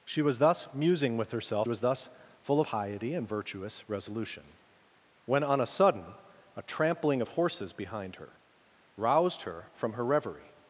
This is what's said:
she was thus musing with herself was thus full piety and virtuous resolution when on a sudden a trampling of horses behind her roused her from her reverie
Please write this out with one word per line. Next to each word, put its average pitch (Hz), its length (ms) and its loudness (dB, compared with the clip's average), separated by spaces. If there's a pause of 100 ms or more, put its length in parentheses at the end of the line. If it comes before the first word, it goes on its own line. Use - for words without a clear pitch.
she - 160 -2
was 139 180 2
thus - 340 4
musing 143 440 2
with 110 140 -2
herself 110 380 0
was 113 140 -2
thus 123 280 0 (340)
full 143 180 2
piety 107 520 -2
and 151 140 -4
virtuous 101 600 -8
resolution 104 560 -6 (840)
when 139 180 2
on 139 160 4
a 120 60 4
sudden 110 480 2 (420)
a 113 60 -10
trampling 156 600 0
of 110 100 -2
horses 165 440 -2
behind 98 420 -8
her - 180 -18 (600)
roused 151 460 2
her 87 320 -10
from 113 200 -4
her 120 100 -4
reverie 127 480 -2 (180)